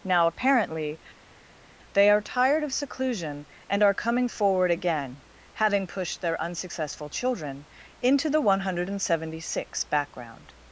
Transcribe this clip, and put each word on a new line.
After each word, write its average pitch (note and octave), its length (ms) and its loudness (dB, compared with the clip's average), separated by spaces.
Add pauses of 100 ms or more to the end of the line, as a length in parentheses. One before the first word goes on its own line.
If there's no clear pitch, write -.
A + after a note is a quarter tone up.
Now, F3+ 220 4
apparently, E3 720 0 (960)
they G3+ 160 6
are G#3 100 6
tired C4+ 420 2
of C#4 120 -4
seclusion G3 720 -4 (240)
and G3+ 120 2
are G3+ 120 6
coming A#3+ 340 0
forward F#3+ 420 2
again, D#3 520 -2 (320)
having G3+ 320 0
pushed - 340 -8
their E3 220 -2
unsuccessful E3 680 -8
children E3 560 -4 (380)
into C4+ 260 4
the D4 140 2
one G3 180 4
hundred F#3 400 -2
seventy D#3+ 580 -2
six - 260 -8
background. B2+ 680 -6 (200)